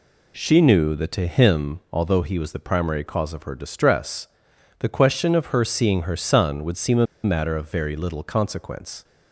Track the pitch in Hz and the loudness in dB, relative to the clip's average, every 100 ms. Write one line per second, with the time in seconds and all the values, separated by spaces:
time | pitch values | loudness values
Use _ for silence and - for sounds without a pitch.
0 | _ _ _ - - 160 156 92 76 76 | _ _ _ -12 4 6 8 6 4 -2
1 | 80 - 87 - 117 78 71 78 _ 85 | -4 -4 -2 4 4 4 -2 -8 _ -4
2 | 85 95 78 90 78 - - 90 85 76 | 0 0 0 -4 -6 -8 -2 -2 0 -4
3 | 73 85 78 82 - 65 71 - 147 80 | -4 -4 -4 -8 -10 -10 -12 0 2 2
4 | - - - _ _ _ _ _ 117 - | -2 -12 -14 _ _ _ _ _ -6 2
5 | 139 - 170 170 - 127 113 - 110 92 | 2 2 0 0 0 -2 -2 0 0 0
6 | 87 85 - 127 80 71 78 87 - 120 | -2 -6 2 2 2 -2 -6 -6 0 2
7 | 117 _ 107 82 78 78 78 87 76 76 | 0 _ 0 0 0 -4 -4 -4 -4 -4
8 | 87 76 - 110 104 - - - - - | -6 -6 -4 -2 -2 -6 -10 -14 -14 -18
9 | _ _ _ | _ _ _